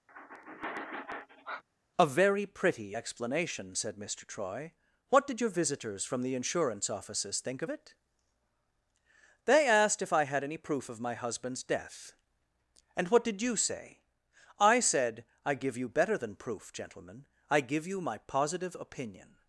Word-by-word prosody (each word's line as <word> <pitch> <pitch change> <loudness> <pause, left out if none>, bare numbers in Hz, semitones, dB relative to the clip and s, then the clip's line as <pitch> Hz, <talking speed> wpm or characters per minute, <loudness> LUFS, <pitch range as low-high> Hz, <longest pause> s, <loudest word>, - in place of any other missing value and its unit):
'A 180 - +8
very 200 +7 +4
pretty 155 - -1
explanation!' 120 - -4
said - - -2
Mister - - -7
Troy. 160 +3 -8 0.4
'What 275 +3 +7
did 250 -4 -4
your 230 - +2
visitors 140 - -1
from 130 -2 -3
the 130 +1 -2
insurance 125 - 0
offices 100 - -3
think 125 +2 -7
of - - -4
it?' 295 +1 -10 1.5
'They 290 +4 +7
asked 210 -2 +6
if 195 - -4
I 155 - +6
had 140 -1 -1
any 155 +3 -6
proof 145 -6 -5
of 120 -2 -12
my 120 -1 -4
husband's 125 +2 -5
death.' - - -5 0.8
'And 180 -1 0
what 235 +3 +6
did 225 -2 -3
you 245 -2 0
say?' 475 - -1 0.6
'I 210 +4 +9
said, 120 - +3 0.2
"I 145 0 +1
give 135 -1 -4
you 125 0 -4
better - - +2
than - - -8
proof, - - -9
gentlemen; 100 +9 -14 0.2
I 150 +1 +6
give 150 +5 -3
you 195 0 -4
my 160 - -5
positive 170 +6 -2
opinion."' 110 -10 -12
150 Hz, 150 wpm, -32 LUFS, 125-200 Hz, 1.5 s, I